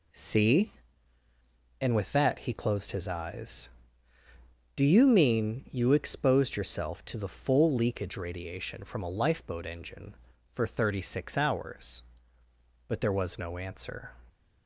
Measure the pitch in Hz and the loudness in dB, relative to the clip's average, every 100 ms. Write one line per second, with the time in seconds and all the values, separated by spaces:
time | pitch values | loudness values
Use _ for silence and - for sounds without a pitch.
0 | _ - - 110 107 147 214 - _ _ | _ -6 0 4 6 4 2 -6 _ _
1 | _ _ _ _ _ _ _ _ 127 110 | _ _ _ _ _ _ _ _ 2 2
2 | 104 143 139 - - - 110 104 - 98 | 2 2 2 0 -6 -2 0 -2 -2 -6
3 | 92 85 82 - - - - - _ _ | -4 -6 -6 -8 -6 -6 -8 -14 _ _
4 | _ _ - - - _ _ - 139 190 | _ _ -20 -20 -20 _ _ 0 4 6
5 | 269 220 139 113 110 117 - 127 120 147 | 8 6 6 4 0 -4 -8 0 4 4
6 | - - 135 131 135 - - - 80 90 | 2 0 4 4 2 -2 -2 -2 -4 -6
7 | - 110 98 - - 135 165 127 120 - | -8 -6 -6 -6 0 4 4 4 0 -2
8 | 95 - 87 87 85 92 - 104 - 110 | -6 -6 -6 -6 -8 -8 -10 -10 -10 -6
9 | 87 95 131 160 - 85 82 85 82 - | -4 0 0 0 -4 -8 -6 -10 -12 -14
10 | 101 - - _ _ - 113 - 110 98 | -16 -18 -20 _ _ -4 -2 0 0 0
11 | - 95 - 143 147 92 - - - - | -2 -2 -2 -2 0 -2 -6 -6 -6 -6
12 | - - _ _ _ _ _ _ _ 107 | -10 -20 _ _ _ _ _ _ _ -2
13 | 107 98 90 - 87 87 95 - - - | 0 0 -2 -4 -8 -6 -8 -8 -10 -10
14 | - - - _ _ _ | -14 -20 -20 _ _ _